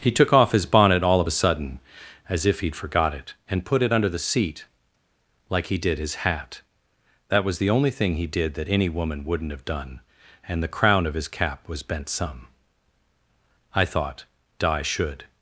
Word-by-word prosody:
He 125 - +3
took 145 +5 +5
off 135 - +8
his 105 -5 +3
bonnet 100 -4 +6
all 90 0 +5
of - - -2
a - - -1
sudden, 65 -4 0 0.5
as 90 -1 -2
if 100 0 +2
he'd 85 -5 -3
forgot 80 -2 0
it, 65 -2 -13
and 90 -1 -3
put 135 +2 +1
it 120 - +1
under 110 -3 +3
the 85 - -5
seat, - - -1 0.8
like - - -1
he 95 - -2
did 85 -3 -1
his 75 -1 -4
hat - - -3 0.7
that 100 0 +4
was 95 -2 -2
the 100 +3 0
only 135 +5 +3
thing 100 -9 -1
he 85 +1 -3
did 80 -1 -2
that 75 +2 -7
any 100 -2 +2
woman 80 -3 -5
wouldn't 80 -1 -4
have 70 -3 -13
done 70 -5 -8 0.5
and 85 -2 -3
the 80 - -3
crown 100 -5 +4
of 75 - -4
his 80 -3 -4
cap - - -4
was - - -8
bent 75 -5 -7
some. 60 +1 -5 1.3
I - - +4
thought - - -5 0.3
di - - 0
should. - - -3
85 Hz, 200 wpm, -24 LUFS, 75-100 Hz, 1.3 s, off